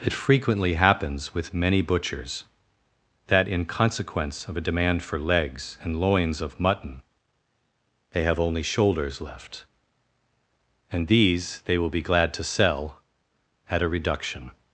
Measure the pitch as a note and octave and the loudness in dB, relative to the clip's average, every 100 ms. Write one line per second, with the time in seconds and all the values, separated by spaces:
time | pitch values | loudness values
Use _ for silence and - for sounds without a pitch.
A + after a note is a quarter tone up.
0 | - - - C3+ B2 G2+ F2+ E2 F#2+ G2+ | -2 -2 2 4 4 0 0 6 6 6
1 | D2 C#2+ - F2 E2 F2 F2+ G2 E2 F2+ | 0 -6 -6 -8 -4 0 2 2 2 0
2 | - - C2 - - _ _ _ _ _ | -2 -8 -10 -12 -14 _ _ _ _ _
3 | _ _ - F#2+ F#2+ F2+ E2+ - A2+ - | _ _ 2 2 2 -2 -4 0 0 0
4 | F#2 E2+ D2 - - E2+ E2 E2+ F2 E2+ | -6 -4 -4 -6 -8 -4 -2 0 2 0
5 | - D#2 D#2 F2 D2 C2 - - E2+ D#2+ | -2 -4 2 2 2 -6 -14 -10 -6 0
6 | F#2+ F#2+ E2 D2+ D#2 - F2+ - - C2 | 2 2 0 -2 -6 0 0 0 -6 -16
7 | _ _ _ _ _ _ _ _ _ _ | _ _ _ _ _ _ _ _ _ _
8 | _ F2+ E2 E2+ E2+ E2 D#2+ - G2+ D#2+ | _ 0 0 2 0 0 -2 2 2 2
9 | C#2+ C#2 D2 - - - - _ _ _ | -4 -8 -12 -14 -18 -20 -20 _ _ _
10 | _ _ _ _ _ _ _ _ _ F2 | _ _ _ _ _ _ _ _ _ -4
11 | E2 A2+ G2 F2 F2 - - F2 E2+ E2+ | 4 6 6 2 -4 -10 -2 0 0 -2
12 | D#2 F2 E2 - F2 - F#2+ C#2+ D2+ - | 2 2 2 0 -6 2 2 2 -8 -12
13 | _ _ _ _ _ _ _ F2 E2+ E2+ | _ _ _ _ _ _ _ -2 0 -2
14 | D#2+ D2+ - - B1+ - _ | -2 -4 -6 -12 -14 -18 _